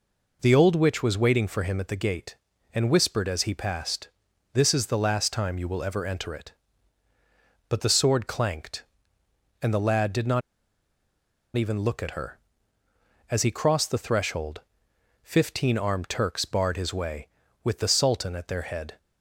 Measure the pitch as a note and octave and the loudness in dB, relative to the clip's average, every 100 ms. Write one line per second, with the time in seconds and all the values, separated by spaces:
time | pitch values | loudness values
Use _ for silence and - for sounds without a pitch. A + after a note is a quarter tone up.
0 | _ _ _ _ B2 B2+ F3 E3 D#3 - | _ _ _ _ 6 8 8 6 2 2
1 | B2 G2 A#2+ A#2+ G#2 - F#2 F#2+ F2 G2 | -2 2 4 4 0 -2 -2 -4 -4 -2
2 | G#2+ F2 - - _ _ _ A#2 A#2 E3+ | -2 -2 -8 -20 _ _ _ -2 2 2
3 | - A2 F#2 F2+ - F#2 G#2+ E2+ D#2 - | 2 0 -2 -2 -4 -4 -4 -4 -6 -8
4 | - _ _ _ _ B2 C#3 D3 A2 A2 | -10 _ _ _ _ 2 2 2 0 0
5 | G#2+ G#2+ - - G2 F2+ F2 F#2 F#2+ G2+ | 0 0 -2 -2 -2 -2 -4 -4 -4 -4
6 | F2+ F#2 - D2+ - _ _ _ _ _ | -4 -4 -6 -10 -14 _ _ _ _ _
7 | _ _ _ _ _ _ _ A2+ G#2+ - | _ _ _ _ _ _ _ -2 2 4
8 | C#3 C3 G#2+ - A2+ D#2+ - - _ _ | 4 2 -2 -2 -2 -4 -10 -16 _ _
9 | _ _ _ _ _ _ A#2 G#2+ G#2+ A2 | _ _ _ _ _ _ -2 0 2 2
10 | G#2+ F#2+ A#2 B2 - _ _ _ _ _ | 0 -2 0 -2 -2 _ _ _ _ _
11 | _ _ _ _ _ A#2+ A2 G#2 G#2+ A2 | _ _ _ _ _ -2 0 0 0 -2
12 | E2 - C#2 - _ _ _ _ _ _ | -6 -8 -10 -14 _ _ _ _ _ _
13 | _ _ _ A#2 A#2+ - D#3 D#3 - B2 | _ _ _ 0 0 2 2 2 0 -4
14 | - A2 - F2 D#2 D#2+ _ _ _ _ | 0 0 0 -4 -6 -10 _ _ _ _
15 | _ _ - E3 D#3 - C3 A2+ G2+ F#2+ | _ _ 0 2 2 0 0 0 0 -2
16 | F2 - G2+ - - G2 F#2 F2+ F2 F#2+ | -4 -2 -2 -2 -2 0 0 0 -4 -4
17 | E2+ D2+ - _ _ _ B2 - G#2+ - | -6 -6 -12 _ _ _ -4 -2 0 2
18 | C#3 A#2+ F#2+ F2 - F2+ - E2+ D#2 - | 2 0 -4 -8 -6 -8 -6 -8 -8 -16
19 | _ _ | _ _